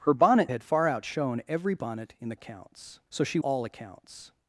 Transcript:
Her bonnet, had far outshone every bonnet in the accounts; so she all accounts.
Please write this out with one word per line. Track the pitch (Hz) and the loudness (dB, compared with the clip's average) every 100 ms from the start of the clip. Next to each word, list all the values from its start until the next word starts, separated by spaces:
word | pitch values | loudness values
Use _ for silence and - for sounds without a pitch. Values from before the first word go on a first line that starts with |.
Her | - | 2
bonnet, | 131 180 240 170 | 6 6 6 4
had | 120 | -4
far | - 156 160 | 0 0 2
outshone | 120 - - 135 120 - | 0 -6 -4 -4 -4 -4
every | 160 190 | -4 -2
bonnet | 180 117 113 113 - | -4 -6 -8 -12 -12
in | 117 | -12
the | |
accounts; | 113 - 101 - - - - _ | -10 -14 -18 -20 -20 -20 -20 _
so | - | -4
she | 147 170 | -2 0
all | 139 135 117 | -2 -4 -4
accounts. | - 107 - - - - _ | -10 -18 -18 -20 -20 -20 _